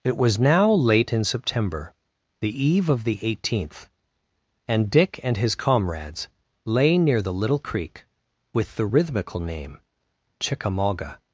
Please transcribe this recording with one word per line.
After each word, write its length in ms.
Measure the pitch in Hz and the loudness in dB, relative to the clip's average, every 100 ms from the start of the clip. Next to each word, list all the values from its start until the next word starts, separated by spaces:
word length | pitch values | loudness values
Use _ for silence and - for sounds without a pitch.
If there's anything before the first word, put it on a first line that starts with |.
It 140 | 131 120 | -2 2
was 220 | 123 104 | 2 4
now 320 | 135 170 214 | 4 4 4
late 420 | 208 120 110 120 | 4 4 4 4
in 100 | 117 | 0
September, 680 | 107 127 - 120 101 80 76 _ _ _ _ _ | -2 -4 -4 -2 -2 -4 -10 _ _ _ _ _
the 100 | 110 | -6
eve 400 | 123 143 185 170 | 0 2 2 2
of 140 | 127 | 0
the 160 | 113 104 | 0 -4
eighteenth, 680 | 110 107 - 110 78 - - _ _ _ _ _ _ _ - | -4 -4 -2 -2 -4 -12 -20 _ _ _ _ _ _ _ -2
and 220 | 113 107 | 0 4
Dick 300 | 147 160 - | 4 2 -2
and 160 | 127 107 | -4 -2
his 160 | 113 | -2
comrades 720 | - - 123 92 80 76 78 - _ _ _ | -2 0 2 0 -6 -10 -12 -14 _ _ _
lay 320 | 113 117 147 175 | -4 2 4 4
near 240 | 160 120 | 4 2
the 120 | 95 | 0
little 260 | 92 110 143 | -2 -2 -2
creek 460 | - 85 80 - _ _ _ _ _ | -4 -6 -6 -14 _ _ _ _ _
with 260 | 117 107 - | -4 -2 -2
the 100 | 104 | 2
rhythmical 540 | 131 170 113 - 98 | 2 2 -2 -4 -6
name, 380 | 85 80 73 73 _ _ _ _ _ _ | -6 -8 -10 -16 _ _ _ _ _ _
Chickamauga. 800 | - 139 104 95 101 95 80 - _ | -6 -4 -2 0 0 -2 -8 -12 _